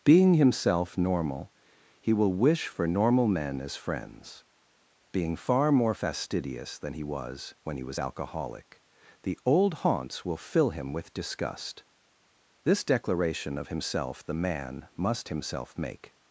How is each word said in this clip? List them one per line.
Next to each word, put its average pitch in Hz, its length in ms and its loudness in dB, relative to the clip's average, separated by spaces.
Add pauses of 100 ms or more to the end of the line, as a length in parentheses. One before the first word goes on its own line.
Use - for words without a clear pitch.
Being 180 320 8
himself 113 600 4
normal, 87 540 0 (500)
he 113 120 2
will 104 200 4
wish 131 340 2
for - 200 -2
normal 113 400 4
men 73 340 0
as 71 140 -8
friends; 55 680 -10 (680)
being 85 240 -2
far 135 360 0
more 120 220 4
fastidious 71 880 -6
than 73 160 -8
he 76 100 -8
was 69 500 -8 (100)
when 76 120 -6
he 65 80 -8
was 67 160 -8
alcoholic, 67 840 -8 (400)
the 92 220 -4
old 170 300 2
haunts 80 500 -2
will 85 120 -2
fill 151 320 0
him 71 240 -6
with 80 200 -8
disgust. - 680 -8 (800)
This 196 200 2
declaration 85 760 0
of 69 120 -8
himself 71 560 -6
the 80 80 -6
man 71 640 -4
must 101 340 -2
himself 73 480 -6
make. 64 360 -8 (180)